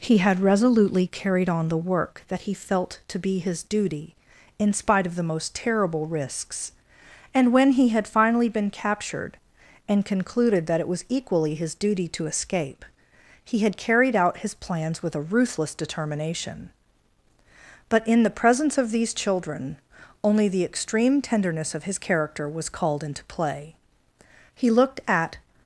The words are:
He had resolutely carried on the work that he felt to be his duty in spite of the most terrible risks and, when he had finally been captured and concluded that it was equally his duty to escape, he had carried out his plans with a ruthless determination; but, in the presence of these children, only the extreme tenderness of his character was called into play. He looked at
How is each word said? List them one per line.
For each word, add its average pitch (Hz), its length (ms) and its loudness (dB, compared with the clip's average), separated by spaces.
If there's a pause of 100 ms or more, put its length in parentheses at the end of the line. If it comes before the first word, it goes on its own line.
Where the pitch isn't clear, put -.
He 233 160 4
had 190 240 2
resolutely 202 640 4
carried 185 420 -2
on 165 220 -2
the 160 80 -2
work 175 500 -4
that 185 140 -6
he 196 140 -6
felt - 520 -4
to - 120 -8
be 190 180 -2
his 175 240 -4
duty 165 540 -4 (420)
in 208 160 2
spite 196 320 2
of 175 80 -6
the 175 80 -4
most 160 320 -4
terrible 175 540 -2
risks - 680 -8 (600)
and, 254 180 4
when 269 200 6
he 247 160 4
had 220 180 0
finally 233 420 2
been 208 220 -2
captured - 640 -6 (500)
and 202 160 2
concluded 196 640 0
that 165 140 0
it 156 80 -4
was 180 200 -4
equally 170 460 0
his 156 220 -6
duty 190 320 -2
to - 180 -6
escape, 151 580 -6 (600)
he - 160 -2
had 202 180 2
carried 240 380 2
out 180 240 2
his - 160 -8
plans 160 480 -6
with 165 120 -4
a 151 60 -2
ruthless 170 540 0
determination; 151 960 -8 (1160)
but, 226 200 2
in 233 160 6
the 214 80 4
presence 254 480 2
of 240 100 0
these 226 240 -2
children, 160 640 -4 (460)
only 208 240 4
the 185 180 0
extreme 254 560 0
tenderness 175 540 -2
of 151 80 -6
his 196 160 -6
character 151 500 -2
was 160 200 -8
called 147 340 -2
into 147 200 -10
play. 147 520 -6 (800)
He 240 160 2
looked 254 360 4
at 165 300 0 (280)